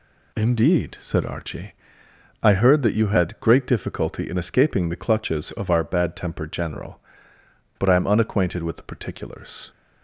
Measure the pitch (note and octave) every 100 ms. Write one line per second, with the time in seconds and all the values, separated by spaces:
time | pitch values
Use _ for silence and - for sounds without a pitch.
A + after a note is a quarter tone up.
0 | _ _ _ - A2+ A2+ C3+ E3+ D2+ -
1 | - F#2 E2+ F2 - - G2 _ _ _
2 | _ _ _ _ A2 F#2+ A#2+ D3+ A#2+ G#2+
3 | G#2 G2 E2+ - A2+ C3 - A#2+ G2+ -
4 | E2 - - F2+ - - D3+ G2 F2 E2+
5 | - G#2+ - D#2 - - F#2 E2+ D#2 F2
6 | F2 - F2 - D#2+ - E2 A#1+ G1+ -
7 | _ - _ _ _ _ _ _ F#2+ F2+
8 | F#2 G#2+ A2+ G#2+ F#2 F2+ E2 - - -
9 | - - A#1 - - - - _ _ _